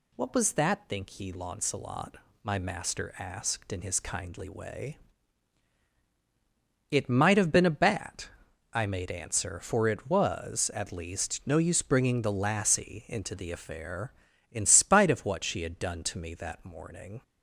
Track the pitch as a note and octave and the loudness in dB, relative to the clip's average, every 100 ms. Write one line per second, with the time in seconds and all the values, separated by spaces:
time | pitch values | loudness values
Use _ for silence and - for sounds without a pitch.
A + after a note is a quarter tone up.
0 | _ - B3+ B3+ A3 - D#3 G3+ _ G2+ | _ -6 0 2 2 2 2 0 _ -8
1 | F#2+ - F#2+ F2+ F2 - - G2+ - - | -8 -10 -10 -6 -8 -4 -4 -4 -8 -8
2 | - - _ _ G#2+ G2+ F2+ F2 F2+ - | -8 -14 _ _ -2 -2 -2 -4 -6 -4
3 | F#2 - F#2 F#2 - - - G2 F#2 - | -6 -8 -8 -6 -4 -6 -6 -8 -2 -4
4 | - E2+ F2+ F2 F#2 F#2+ F#2 - B2 D#3+ | -2 -8 -8 -10 -12 -10 -12 -8 -10 -10
5 | - _ _ _ _ _ _ _ _ _ | -20 _ _ _ _ _ _ _ _ _
6 | _ _ _ _ _ _ _ _ _ C#3+ | _ _ _ _ _ _ _ _ _ 0
7 | - B2 E3 G3+ F3+ F3+ F3+ D3+ F#3+ G#3+ | 4 4 6 6 6 6 4 4 2 2
8 | - - - - _ _ _ A#2 G2+ F#2+ | -6 -14 -18 -18 _ _ _ -2 0 -2
9 | F2+ F2 D#2 - F2+ F2 - A#2+ A2 G#2 | -4 -8 -2 -2 -2 -8 -2 2 2 0
10 | C3 F#3+ C3+ E2+ G#2 A2 - G#2+ G2+ F2+ | 0 2 2 0 -6 -4 -4 -4 -6 -8
11 | E2+ F#2+ - - - D3+ E3+ E3+ - C3 | -8 -4 -4 -4 2 2 4 0 4 4
12 | B2+ B2 A2 G2+ G2+ G#2+ G2 - - G#2 | 4 2 0 0 0 0 2 0 -2 -14
13 | - A2+ F#2+ F#2+ F2 E2+ - D#2+ D#2+ F2 | -8 -8 -6 -8 -8 -8 -10 -12 -8 -8
14 | B2 _ _ _ _ A#2 G2+ - - G3 | -8 _ _ _ _ -2 6 6 8 6
15 | F#3+ B2+ G#2 F2 - G2+ E2 E2+ F#2+ E2+ | 8 4 0 -4 -4 -4 -6 -4 -4 -4
16 | E2 - E2 E2 E2 - G2 E2 E2 - | -6 -6 -8 -8 -10 -10 -14 -14 -14 -14
17 | - - _ _ | -14 -14 _ _